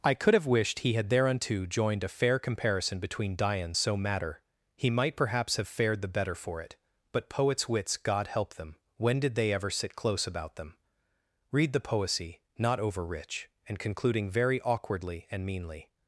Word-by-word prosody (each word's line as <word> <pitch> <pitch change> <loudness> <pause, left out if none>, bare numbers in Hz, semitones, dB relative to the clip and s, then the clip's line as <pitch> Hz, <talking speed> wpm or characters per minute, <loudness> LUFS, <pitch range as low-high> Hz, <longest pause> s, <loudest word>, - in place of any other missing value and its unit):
I 135 - +5
could 215 - +5
have 210 -11 +6
wished 115 -4 +3
he 125 - +2
had 110 -3 -1
thereunto 125 -6 +3
joined 105 +2 0
a - - -1
fair 125 +6 +3
comparison 105 -7 0
between 100 +1 -4
Dian, 95 -4 -1
so 100 +4 +3
matter, 100 -1 -2 0.4
he 130 - +2
might 125 +6 +1
perhaps 120 -5 +2
have 110 -3 -2
fared 110 -2 +1
the 100 - -4
better 95 -1 -2
for 85 -2 -7
it; - - -15 0.3
but - - -2
poets' 140 -1 +2
wits, 115 -4 0
God 100 -1 -1
help 105 -3 -3
them! 80 0 -13 0.2
when 120 +4 +2
did 140 -4 0
they 110 -3 +3
ever 100 0 0
sit 95 - -2
close - - +1
about - - -7
them? - - -13 0.7
Read 145 +1 +3
the 145 - +2
poesy, 90 -5 -1 0.2
not 120 +2 +2
over 100 -5 -2
rich, 85 -4 -7 0.2
and 105 - -6
concluding 105 0 -1
very 125 +4 +3
awkwardly 95 -7 -3
and 95 -2 -4
meanly. 85 -5 -8
105 Hz, 185 wpm, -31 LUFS, 95-120 Hz, 0.7 s, have